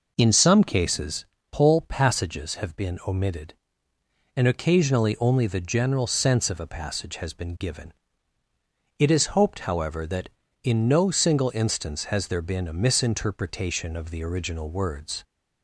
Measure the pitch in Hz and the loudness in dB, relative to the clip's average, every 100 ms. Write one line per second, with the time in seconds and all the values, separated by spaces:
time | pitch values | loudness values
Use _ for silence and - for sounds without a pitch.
0 | _ - 117 107 165 208 185 - 87 - | _ 4 4 6 6 6 6 2 0 -2
1 | 76 - - _ _ - 147 160 - - | -6 -8 -12 _ _ 2 4 4 0 0
2 | 135 - 90 - 73 - 90 - 95 87 | 2 2 -4 -6 -10 -8 -8 -6 -6 -6
3 | - 92 98 92 - _ _ _ _ _ | -4 -2 -2 -4 -14 _ _ _ _ _
4 | _ _ _ - 123 - - 180 143 127 | _ _ _ 0 2 2 2 4 4 4
5 | 110 107 120 127 113 95 90 113 127 135 | 2 2 2 2 2 -2 -2 0 0 0
6 | 117 - 135 123 - 92 82 82 78 - | -2 0 2 2 0 -6 -8 -8 -8 -8
7 | 85 - 92 - 87 85 92 78 82 _ | -10 -10 -10 -8 -10 -6 -8 -8 -16 _
8 | _ _ _ _ _ _ _ _ _ _ | _ _ _ _ _ _ _ _ _ _
9 | 147 156 - 190 202 - - 87 78 78 | 4 4 2 2 2 0 -4 -2 -2 -6
10 | 80 92 - _ _ _ 127 113 113 151 | -6 -6 -6 _ _ _ 0 2 4 4
11 | 190 - 175 147 127 110 110 - 78 76 | 2 2 2 2 0 0 -2 -2 -6 -8
12 | - 104 - 90 85 92 87 82 127 - | -4 -4 -2 -6 -4 -4 -4 -2 0 2
13 | 120 107 110 - 95 - 92 - 87 82 | 0 -2 -4 -4 -8 -4 -6 -4 -6 -8
14 | 80 82 80 90 87 82 78 87 92 73 | -8 -8 -4 -4 -4 -6 -6 -4 -4 -6
15 | 76 - - _ _ _ | -10 -12 -12 _ _ _